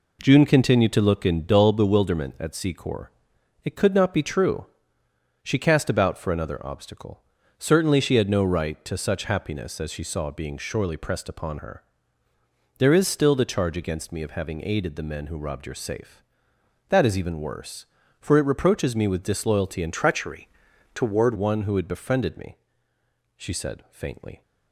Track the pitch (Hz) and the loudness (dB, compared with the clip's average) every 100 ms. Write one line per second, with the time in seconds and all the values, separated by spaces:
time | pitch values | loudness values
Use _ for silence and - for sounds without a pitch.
0 | _ _ - 135 127 139 123 123 113 - | _ _ 8 8 8 6 6 4 4 4
1 | 104 101 95 85 80 101 107 107 101 104 | 2 2 2 0 4 6 6 4 4 4
2 | 95 85 67 - 80 - 95 80 82 64 | 2 -2 -4 -8 -10 -6 -8 -6 -10 -10
3 | - _ _ _ _ _ 156 - 202 196 | -12 _ _ _ _ _ -10 0 2 4
4 | 185 160 147 - 180 - - _ _ _ | 2 0 -2 0 0 -2 -10 _ _ _
5 | _ _ _ _ - 139 - 156 - 107 | _ _ _ _ -6 -2 2 2 2 2
6 | 95 - - 82 78 73 69 71 - - | 0 0 -4 -4 -4 -6 -10 -12 -14 -16
7 | - - _ _ _ _ - 160 156 143 | -16 -18 _ _ _ _ 2 4 6 2
8 | - 123 101 101 98 87 78 76 - 95 | 4 2 4 2 2 0 -2 -6 -10 -6
9 | - 95 - 98 - 73 57 - 78 - | -4 -4 -2 -4 -4 -10 -10 -10 -10 -8
10 | 85 92 73 71 76 71 - 113 92 78 | -8 -6 -6 -8 -10 -10 -6 -4 -4 -6
11 | - 90 - - 80 71 - - _ _ | -8 -8 -8 -10 -10 -10 -12 -18 _ _
12 | _ _ _ _ _ _ _ _ 131 175 | _ _ _ _ _ _ _ _ 4 4
13 | 190 - 147 135 120 - 87 85 82 80 | 2 2 2 2 0 0 -2 -2 -6 -8
14 | - 82 76 - 78 80 92 107 90 76 | -8 -10 -8 -8 -8 -8 -4 -4 -4 -8
15 | 78 73 73 80 73 67 71 67 - 71 | -8 -8 -8 -8 -8 -8 -10 -12 -10 -10
16 | - _ _ _ _ _ _ _ _ 190 | -12 _ _ _ _ _ _ _ _ 2
17 | 127 95 87 80 76 - - - - _ | 4 0 -4 -6 -8 -10 -14 -18 -20 _
18 | _ _ - 147 139 131 175 208 143 113 | _ _ 2 2 4 0 0 0 -2 0
19 | 104 92 101 101 113 104 92 - 82 - | 0 0 -2 -4 0 0 -2 -4 -6 -2
20 | 156 - 85 71 - _ _ _ _ - | -2 -2 -10 -14 -20 _ _ _ _ -6
21 | 117 101 120 90 104 107 104 98 82 87 | -2 2 0 0 -2 -2 0 -2 -2 -10
22 | - 131 92 - - - _ _ _ _ | -4 -2 -2 -6 -18 -18 _ _ _ _
23 | _ _ _ _ - 90 71 52 _ _ | _ _ _ _ -10 -8 -8 -12 _ _
24 | 71 - - - _ _ _ | -12 -12 -16 -20 _ _ _